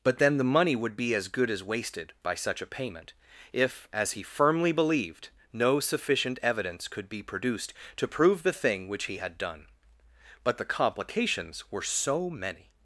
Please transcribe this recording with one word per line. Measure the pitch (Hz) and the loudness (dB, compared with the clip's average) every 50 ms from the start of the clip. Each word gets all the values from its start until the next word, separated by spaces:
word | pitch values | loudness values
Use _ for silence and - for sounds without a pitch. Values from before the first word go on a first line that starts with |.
| _ | _
But | 131 123 | 2 4
then | - 143 143 147 | 6 6 6 6
the | 139 131 | 4 4
money | 127 135 156 180 175 135 | 6 6 6 6 6 2
would | 113 113 113 104 | 2 0 -4 -2
be | 107 120 120 113 | -2 0 2 2
as | 104 92 | 0 0
good | 95 - 127 123 113 | -2 0 0 2 2
as | 107 92 95 | 2 -4 -2
wasted | 95 110 117 110 - - 90 80 - - _ - | -4 -4 -4 -4 -6 -8 -8 -12 -12 -16 _ -4
by | 87 90 | -4 -4
such | - - 107 92 - | -2 -2 -4 -4 -4
a | 92 | -6
payment, | - - - 131 117 85 82 85 - - _ _ - - - - - - | -10 -8 -8 -8 -8 -8 -12 -16 -18 -20 _ _ -20 -20 -20 -20 -6 2
if, | 120 131 127 - - - _ - | 2 2 2 0 -8 -18 _ -2
as | 107 104 - - | 0 0 0 -2
he | 107 95 | -6 -10
firmly | - - - 147 147 160 165 170 170 | -10 2 4 4 4 6 4 2 2
believed, | 160 165 160 156 165 143 101 80 80 - - - _ - - _ - | 4 4 2 4 2 0 0 -4 -10 -16 -18 -20 _ -20 -20 _ -2
no | 113 120 127 139 147 | 2 4 4 4 4
sufficient | - - - 143 - - 139 127 - 131 127 - | 2 0 -2 -2 0 0 2 2 2 -2 -4 0
evidence | - 120 117 110 95 90 87 - - | 0 0 0 0 -2 -4 -6 -8 -12
could | - - 107 98 | -10 -8 -10 -8
be | 92 110 104 | -8 -10 -10
produced | 98 - - 95 110 127 117 95 - - - - - - - | -8 -8 -6 -2 -2 -2 -2 -2 -6 -10 -12 -16 -20 -16 -4
to | - - | -4 -4
prove | 123 - - 156 180 202 175 160 | -4 2 4 4 4 4 4 0
the | 185 165 | -2 -2
thing | - - 123 104 92 92 | 2 0 0 0 0 -4
which | 95 101 101 - | -6 -6 -6 -4
he | - 101 | -6 -6
had | 87 95 90 82 | -6 -6 -8 -6
done. | - 98 87 80 78 76 - - _ _ - - _ _ - _ - - - - _ _ | -6 -6 -6 -6 -10 -16 -20 -20 _ _ -20 -20 _ _ -20 _ -20 -20 -20 -20 _ _
But | 123 117 | -2 0
the | - 104 | 0 -4
complications | - - - 143 110 - - 95 - - 214 240 196 - - 85 80 - - - _ | -4 0 2 2 2 2 -2 -8 -4 -2 -2 0 0 -2 -4 -6 -8 -12 -14 -12 _
were | - 98 - | -8 -6 -4
so | - - - - 139 139 170 180 180 | -2 -2 -2 0 0 0 0 -2 -4
many! | 165 113 92 95 85 - - _ _ _ _ | -6 -6 -6 -6 -6 -8 -16 _ _ _ _